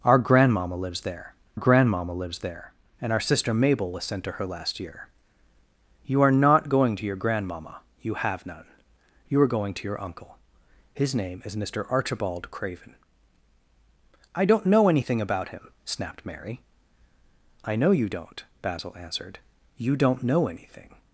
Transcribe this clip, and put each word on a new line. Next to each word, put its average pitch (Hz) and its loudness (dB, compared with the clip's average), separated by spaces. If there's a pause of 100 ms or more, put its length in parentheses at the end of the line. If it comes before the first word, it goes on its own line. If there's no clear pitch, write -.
Our 123 8
grandmama 110 4
lives 90 -6
there 87 -10 (180)
grandmama 107 4
lives 90 -8
there 87 -10 (280)
and 113 -2
our 110 0
sister 123 0
Mabel 110 2
was 90 -8
sent 98 -8
to 92 -6
her 101 -6
last 87 -8
year. 82 -12 (960)
You 135 2
are 135 6
not 143 6
going 135 2
to 101 -8
your 98 -4
grandmama. 95 -4 (240)
You 107 -6
have 98 -4
none. 82 -14 (640)
You 139 2
are 143 6
going 104 -2
to - -8
your 104 -6
uncle. - -12 (560)
His 139 -2
name 92 -4
is 92 -8
Mister 104 -6
Archibald 104 -2
Craven." - -10 (1400)
"I 180 0
don't 214 4
know 202 6
anything 127 2
about 95 -4
him," - -16 (160)
snapped - -10
Mary. 80 -12 (1040)
"I 110 -4
know 147 4
you 127 2
don't," 87 -12 (180)
Basil 90 -6
answered. 90 -12 (380)
"You 123 0
don't 127 0
know 135 2
anything. - -16 (180)